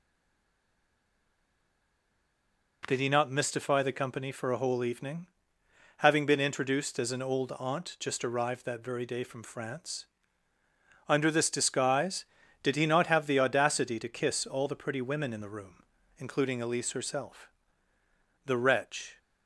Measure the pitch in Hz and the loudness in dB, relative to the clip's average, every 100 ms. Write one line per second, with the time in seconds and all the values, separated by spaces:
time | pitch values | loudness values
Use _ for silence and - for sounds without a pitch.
0 | _ _ _ _ _ _ _ _ _ _ | _ _ _ _ _ _ _ _ _ _
1 | _ _ _ _ _ _ _ _ _ _ | _ _ _ _ _ _ _ _ _ _
2 | _ _ _ _ _ _ _ _ - 131 | _ _ _ _ _ _ _ _ -2 0
3 | 135 143 143 135 139 151 - 139 131 - | 4 4 4 0 0 -2 2 2 2 -2
4 | 135 139 135 - 135 120 131 123 123 120 | -4 -4 -8 -4 -2 0 0 0 -2 -4
5 | 139 165 180 _ _ _ _ _ - - | -8 -10 -14 _ _ _ _ _ -20 6
6 | 151 151 143 143 143 135 131 135 143 - | 6 6 4 4 4 -2 0 0 -2 -4
7 | 120 127 131 131 127 139 131 147 180 - | -4 -4 -2 -2 -2 -4 -4 -4 -6 -8
8 | 135 - 127 120 120 123 - 120 120 123 | -6 -4 -2 -2 -2 -4 -8 -8 -6 -6
9 | 123 123 123 120 110 - 113 151 - - | -4 -6 -6 -10 -12 -10 -10 -10 -10 -12
10 | - _ _ _ _ _ _ _ _ - | -12 _ _ _ _ _ _ _ _ -20
11 | - 147 156 156 151 - - 139 131 135 | 0 4 4 2 0 0 0 2 2 2
12 | 175 - - _ - _ 143 139 156 160 | 0 -6 -12 _ -20 _ -2 2 4 4
13 | 165 160 147 135 131 139 147 - 123 113 | 4 2 4 4 4 4 4 2 -2 -2
14 | 117 - 147 - - 135 139 - - 135 | -6 -2 -2 -2 -4 -2 -2 -4 -4 -4
15 | 123 151 139 110 104 104 92 90 _ _ | -4 -2 -4 -6 -8 -12 -14 -20 _ _
16 | _ _ 127 - 131 127 117 120 - 131 | _ _ -6 -2 0 0 -2 -2 -4 -6
17 | - 143 113 - - _ _ _ _ _ | -6 -6 -8 -18 -20 _ _ _ _ _
18 | _ _ _ _ - 123 127 117 - - | _ _ _ _ -2 2 4 4 0 -12
19 | - - _ _ | -14 -18 _ _